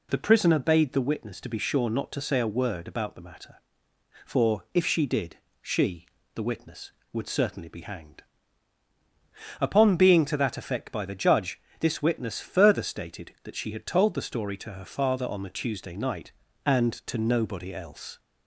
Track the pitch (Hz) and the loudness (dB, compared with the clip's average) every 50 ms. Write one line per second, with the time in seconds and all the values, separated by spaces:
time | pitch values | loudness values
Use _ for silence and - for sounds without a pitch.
0 | _ _ - 139 - - 220 220 - 170 160 147 120 160 160 160 156 131 - 143 | _ _ -4 -4 4 4 4 6 8 4 4 4 4 4 4 4 4 4 2 0
1 | 123 131 151 - - 104 101 - - 110 113 104 - - - 135 120 113 110 131 | 0 0 -2 -4 -4 -12 -14 -10 -8 -6 -6 -4 -4 0 0 0 0 2 0 -2
2 | 139 - - 143 - - 147 127 117 110 104 120 127 120 98 85 85 - 90 120 | -4 -4 -8 -8 -4 -2 0 0 0 0 0 0 -2 0 -2 -4 -8 -8 -6 -6
3 | 107 104 _ - 90 87 78 - - - - _ _ _ _ _ _ _ _ _ | -6 -6 _ -12 -16 -16 -16 -16 -18 -20 -20 _ _ _ _ _ _ _ _ _
4 | _ _ _ - - - - 135 117 113 107 98 - _ _ 180 - - - 175 | _ _ _ -20 -20 -2 0 2 2 2 2 -2 -6 _ _ -2 0 0 0 0
5 | 147 - 135 113 87 80 - _ _ _ _ _ _ - - - 147 101 87 82 | 0 0 0 -2 -2 -4 -12 _ _ _ _ _ _ -4 0 0 0 0 0 -8
6 | _ _ _ _ _ _ _ 113 107 117 120 - - - - - - - _ _ | _ _ _ _ _ _ _ -6 -4 -4 -4 -6 -8 -20 -18 -18 -18 -18 _ _
7 | _ _ - 113 110 - - - 127 - - 98 82 82 - 87 - - 101 85 | _ _ -6 -6 -6 -2 0 0 0 0 -2 -8 -12 -10 -12 -12 -10 -10 -10 -12
8 | 78 76 76 - _ _ _ _ _ _ _ _ _ _ _ _ _ _ _ _ | -12 -18 -20 -20 _ _ _ _ _ _ _ _ _ _ _ _ _ _ _ _
9 | _ _ _ _ _ _ _ - - - - - 139 - - 202 220 214 185 151 | _ _ _ _ _ _ _ -20 -18 -18 -4 -4 -4 4 6 6 8 8 6 6
10 | 185 185 180 170 151 - 156 135 143 127 - - - - 131 120 - - - 110 | 8 8 8 6 6 2 0 0 0 -2 -2 -6 -6 -4 -6 -6 -6 -6 -6 -6
11 | 98 90 98 92 - 185 156 113 92 87 - _ _ _ _ _ - 160 - - | -4 -4 -6 0 4 4 4 4 2 -4 -12 _ _ _ _ _ -2 -2 0 2
12 | 139 165 165 - 127 117 - - - - - 185 202 214 180 120 95 - - - | 0 0 0 0 -6 -8 -8 -8 -14 -2 4 6 6 6 6 4 -2 -6 -6 -8
13 | 90 85 - - 87 - - _ _ - - - - 107 101 107 - - - 175 | -8 -8 -10 -12 -14 -14 -16 _ _ -12 -10 -8 -8 -6 -8 -8 -10 0 2 2
14 | 202 214 175 139 - - - 120 104 101 101 98 - 110 95 95 95 - - - | 2 2 0 -4 -8 -4 -4 -4 -4 -4 -6 -8 -10 -12 -12 -12 -14 -10 -4 -2
15 | 139 131 131 127 127 - 104 98 98 92 _ - - 120 107 95 - 92 85 95 | 0 0 0 -2 -2 -4 -4 -6 -6 -8 _ -4 -4 -4 -4 -4 -8 -10 -6 -4
16 | 120 135 101 85 - - _ _ _ _ _ _ _ 147 135 127 120 120 117 - | -4 -4 -4 -6 -10 -14 _ _ _ _ _ _ _ 2 2 4 2 2 0 -4
17 | _ - - 113 110 113 123 117 113 - 98 87 87 92 90 90 87 76 - - | _ -6 -4 -2 0 2 2 2 0 -2 -4 -8 -8 -8 -8 -8 -10 -12 -14 -14
18 | - - - _ _ _ _ _ _ | -16 -16 -16 _ _ _ _ _ _